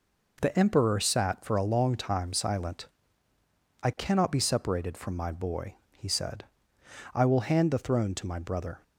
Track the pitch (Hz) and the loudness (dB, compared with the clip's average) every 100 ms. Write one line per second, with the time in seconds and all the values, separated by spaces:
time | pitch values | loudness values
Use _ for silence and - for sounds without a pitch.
0 | _ _ _ - 185 - 208 160 113 104 | _ _ _ -2 0 4 4 4 4 2
1 | - 123 95 - - 104 101 117 127 120 | 2 2 0 -2 -2 0 2 2 2 0
2 | - 98 90 92 110 98 85 85 - _ | -2 -2 -2 -4 -2 -2 -4 -8 -16 _
3 | _ _ _ _ _ _ _ _ 123 - | _ _ _ _ _ _ _ _ -4 -2
4 | - 196 180 135 - 123 - 87 90 - | 0 2 2 2 0 0 0 -2 -2 -8
5 | - 87 85 82 92 85 85 - _ _ | -6 -4 -4 -4 -4 -4 -8 -14 _ _
6 | 98 - - 104 - _ _ _ - - | -4 -4 -4 -8 -16 _ _ _ -20 -20
7 | - - 127 131 - 160 165 135 - 127 | -8 2 4 4 4 2 4 0 0 0
8 | 104 92 95 87 85 90 90 - _ | 0 -2 -6 -6 -4 -4 -4 -10 _